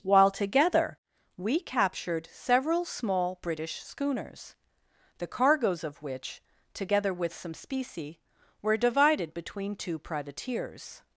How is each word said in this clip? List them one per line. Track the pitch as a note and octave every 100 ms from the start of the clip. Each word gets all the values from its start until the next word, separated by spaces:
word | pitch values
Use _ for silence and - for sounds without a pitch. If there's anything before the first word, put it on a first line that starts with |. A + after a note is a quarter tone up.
While | F#3 G3 G3
together, | - G3+ C4 E4+ F3+ G2+ D3+ _ _ _ -
we | F#3+ D4+
captured | - B3+ F#3+ - - E3 -
several | - - B3 C#4+ E4+
small | F4 - G#3+ F#3 F3+ F#3
British | F3 D#3 D#3+ -
schooners, | - - C#4+ B3 C#3+ - - _ _ _ _ _ _ _
the | F3
cargoes | - C4 D4+ A3+ F3
of | D3+ D3
which, | C#3+ C3 - - _ _ _
together | - F#3 G3+ G3
with | F3+ E3+
some | - E3
specie, | D#3+ - C4 B3+ - D3 E3 _ _ _ _
were | G#3+ G#3+
divided | A#3+ B3 D4 D4 D#3+
between | E3+ - G3+ G3
two | G3+ - D#3+
privateers. | - D3+ C#3+ - - A#3 B2+ D#2 - - _ _